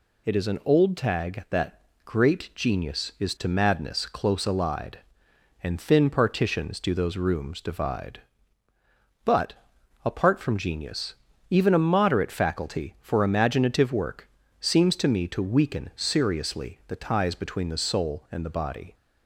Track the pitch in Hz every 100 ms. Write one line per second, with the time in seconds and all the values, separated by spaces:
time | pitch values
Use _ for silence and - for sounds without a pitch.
0 | _ _ - 101 98 98 - 151 196 180
1 | 127 87 85 95 - 92 73 _ _ _
2 | - 110 123 185 - - 127 95 78 -
3 | - _ 95 - 92 92 101 87 73 -
4 | - - 104 98 - 95 85 73 - -
5 | _ _ _ _ _ _ 87 87 - 151
6 | 143 131 113 - 120 - 78 - - 90
7 | 87 95 92 82 69 80 - 80 73 65
8 | 50 - _ _ _ _ _ _ _ _
9 | _ _ - 190 - - _ _ _ _
10 | 120 - 180 202 - 104 92 78 65 -
11 | - - _ _ _ 185 196 170 160 190
12 | 202 120 85 - 92 - 80 - 71 _
13 | - 110 98 101 117 131 127 123 131 123
14 | 69 - _ _ _ _ - 165 180 -
15 | 156 104 85 - 95 127 156 - 58 -
16 | - 156 120 80 71 - 65 - - -
17 | - 110 92 82 92 - 87 80 - 104
18 | 82 73 _ 82 82 82 73 - - _
19 | _ _